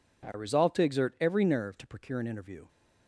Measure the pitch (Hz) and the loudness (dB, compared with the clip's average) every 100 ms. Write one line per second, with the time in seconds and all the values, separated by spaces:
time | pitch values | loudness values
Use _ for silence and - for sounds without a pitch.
0 | _ _ 113 104 107 143 165 - 160 135 | _ _ -14 -10 0 4 4 4 2 2
1 | 127 _ 165 202 190 131 101 95 - 107 | 0 _ 0 2 2 2 -2 -10 -18 -18
2 | - 127 117 110 98 85 - _ _ _ | -6 -4 -4 -8 -10 -16 -16 _ _ _